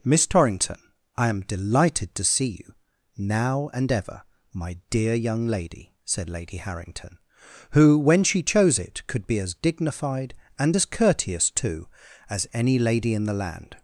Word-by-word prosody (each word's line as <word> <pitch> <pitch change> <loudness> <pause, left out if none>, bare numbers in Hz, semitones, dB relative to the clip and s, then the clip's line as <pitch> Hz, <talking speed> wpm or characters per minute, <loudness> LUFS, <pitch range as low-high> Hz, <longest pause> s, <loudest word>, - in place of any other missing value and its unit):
"Miss 155 +4 +5
Torrington, 135 - +2 0.4
I 120 -1 +1
am 100 -3 -3
delighted 105 - 0
to 100 - -5
see 115 +1 +1
you, - - -26 0.4
now 125 +8 -2
and 130 +2 -2
ever, 115 -8 -4 0.3
my 90 -1 -9
dear 115 -1 0
young 115 0 -2
lady," 95 -7 -7
said 95 - -2
Lady 85 +3 -10
Harrington, 90 +1 -12 0.5
who, 150 0 +8
when 160 +6 +5
she 190 0 +2
chose 170 - +4
it, 90 - -10
could 115 -8 -6
be 115 - -1
as 95 -3 -4
dignified, 145 - -3 0.2
and 155 +6 +1
as 195 -3 +3
courteous 155 - +2
too, 80 +2 -4 0.4
as 100 -3 -3
any 125 +2 +2
lady 115 -1 0
in 105 0 -2
the 105 -1 -3
land. 90 -5 -8
115 Hz, 160 wpm, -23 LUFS, 95-140 Hz, 0.5 s, who